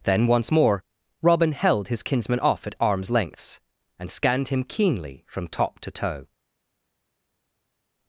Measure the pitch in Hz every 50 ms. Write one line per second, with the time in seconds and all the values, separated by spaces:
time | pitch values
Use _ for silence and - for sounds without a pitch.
0 | - - 95 101 117 117 120 117 110 - 160 160 147 113 101 95 _ _ _ _
1 | _ _ _ _ - 170 170 156 165 160 143 - - 185 135 104 98 - 120 107
2 | - - 143 123 107 - 123 123 - 151 110 - - 104 - _ 117 107 101 95
3 | 92 104 120 117 95 - - - - - - - _ _ _ _ _ _ _ -
4 | 90 87 - - - 127 123 135 135 - 135 131 127 - - - 208 185 131 92
5 | 78 71 67 67 _ _ - 95 90 85 - - 117 92 _ - - - - -
6 | - 92 78 71 71 _ _ _ _ _ _ _ _ _ _ _ _ _ _ _
7 | _ _ _ _ _ _ _ _ _ _ _ _ _ _ _ _ _ _ _ _
8 | _